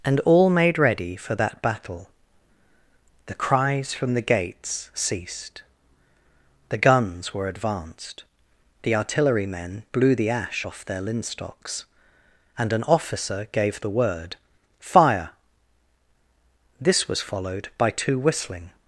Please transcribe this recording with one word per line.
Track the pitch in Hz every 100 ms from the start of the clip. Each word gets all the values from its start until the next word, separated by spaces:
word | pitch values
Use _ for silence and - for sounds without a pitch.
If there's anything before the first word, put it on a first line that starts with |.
And | - 139
all | - 170 185
made | 175 170 160
ready | 139 104 87
for | 95 -
that | 110 107 -
battle. | 117 107 - 85 95 _ _ _ _ _ _ _ _ _ _ _ -
The |
cries | - - 135 135 139 135
from | - 127
the | 120
gates | 110 113 90 - - - -
ceased. | - - 98 90 - - - _ _ _ _ _ _ _ _ _ _ _
The | 113
guns | 139 131 104 87 -
were | 101 95
advanced, | 92 110 101 80 - - - _ _ _ _ _ _
the | 117
artillerymen | 110 107 - 147 113 98 90 87 101 -
blew | 127 131
the | 120 107
ash | 120 95 -
off | 98 -
their | - 95
linstocks, | 98 113 - - 90 - - - - _ _ _ _ _ _ -
and | 113
an | 113
officer | - 165 - - - 98 107
gave | 110 104 -
the | 107
word | 107 113 85 85 - _ _ _ _
"Fire!" | - 185 151 101 82 _ _ _ _ _ _ _ _ _ _ _ _ _ _ _
This | 135 185 -
was | -
followed | - 101 92 95 - -
by | 117
two | - - 131
whistling | 147 147 - 85 85 _